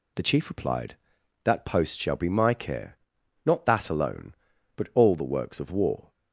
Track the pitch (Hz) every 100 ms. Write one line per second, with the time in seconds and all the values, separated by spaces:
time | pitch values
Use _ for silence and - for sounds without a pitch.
0 | _ - - 143 - - - 62 60 -
1 | _ _ _ _ - - - 92 78 -
2 | - 69 85 104 113 120 - 62 50 -
3 | _ _ _ _ - 170 - 110 - 76
4 | 69 50 50 - _ _ _ - - 123
5 | 113 85 67 69 62 - 69 92 87 -
6 | - _ _